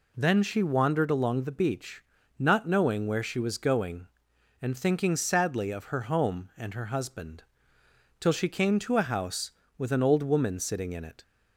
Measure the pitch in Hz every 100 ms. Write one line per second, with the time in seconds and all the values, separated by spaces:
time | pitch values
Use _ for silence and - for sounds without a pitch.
0 | _ - 147 202 202 220 180 131 135 156
1 | 151 139 120 127 131 139 175 92 - -
2 | _ _ _ - 135 214 170 190 156 107
3 | 104 110 110 123 117 107 143 127 92 87
4 | 87 _ _ _ _ _ 123 127 185 180
5 | 190 160 - 180 180 120 101 101 - 135
6 | 110 160 123 90 95 - 110 107 110 135
7 | 127 - 82 82 _ _ _ _ _ _
8 | _ _ 175 151 175 - 190 202 - 240
9 | 139 107 92 - - _ _ - 127 135
10 | 131 147 143 147 120 90 - 95 90 87
11 | 80 - _ _ _